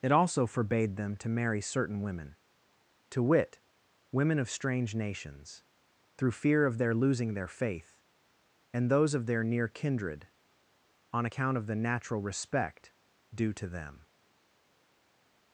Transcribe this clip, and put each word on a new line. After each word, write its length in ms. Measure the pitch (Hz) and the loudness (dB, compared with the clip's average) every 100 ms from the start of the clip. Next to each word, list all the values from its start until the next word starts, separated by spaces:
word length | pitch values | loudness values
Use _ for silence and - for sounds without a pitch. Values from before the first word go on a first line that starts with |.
It 100 | 131 | 6
also 360 | 151 175 - 120 | 4 4 2 0
forbade 480 | - 104 113 110 | 0 0 2 0
them 200 | 98 104 101 | 0 -4 -4
to 120 | 113 | -2
marry 320 | 117 117 107 | 0 0 -2
certain 400 | - 135 92 104 | -2 -2 -2 -2
women; 360 | 101 90 73 76 _ _ _ _ _ _ _ | -4 -6 -10 -18 _ _ _ _ _ _ _
to 100 | 131 | -2
wit, 380 | 120 156 - - _ _ _ _ _ | 2 2 2 -8 _ _ _ _ _
women 280 | 131 151 156 | 0 2 2
of 100 | 120 | -2
strange 460 | - 139 127 117 | -4 -2 -2 -2
nations, 680 | 110 104 95 73 71 71 - _ _ _ _ _ - | -2 -4 -6 -12 -16 -18 -20 _ _ _ _ _ -2
through 220 | 131 - | -2 2
fear 260 | 147 151 | 2 4
of 140 | 143 117 | 4 2
their 160 | 120 | 2
losing 400 | 113 135 123 117 | 4 2 2 -2
their 120 | 101 90 | -2 -6
faith; 540 | - 120 85 - _ _ _ _ _ _ _ _ | -4 -4 -4 -10 _ _ _ _ _ _ _ _
and 160 | 120 123 | -2 4
those 240 | 139 156 | 4 4
of 140 | 139 113 | 2 0
their 160 | 117 | 0
near 240 | 113 120 117 | 2 0 -2
kindred, 600 | - 147 127 92 76 - _ _ _ _ _ _ _ _ | -2 -2 -2 -2 -8 -14 _ _ _ _ _ _ _ _
on 140 | 120 | -2
account 320 | 120 - 131 131 | -2 -2 0 0
of 100 | 107 | -2
the 80 | |
natural 460 | 107 117 120 - 110 | -2 0 -2 -2 -4
respect 720 | 101 95 - 139 80 - - _ _ _ _ | -4 -6 -2 -2 -2 -6 -20 _ _ _ _
due 160 | 107 110 | -2 -2
to 140 | 101 95 | -2 -8
them. 380 | 87 76 69 76 _ _ _ _ _ _ _ _ _ _ _ _ _ _ | -8 -10 -14 -20 _ _ _ _ _ _ _ _ _ _ _ _ _ _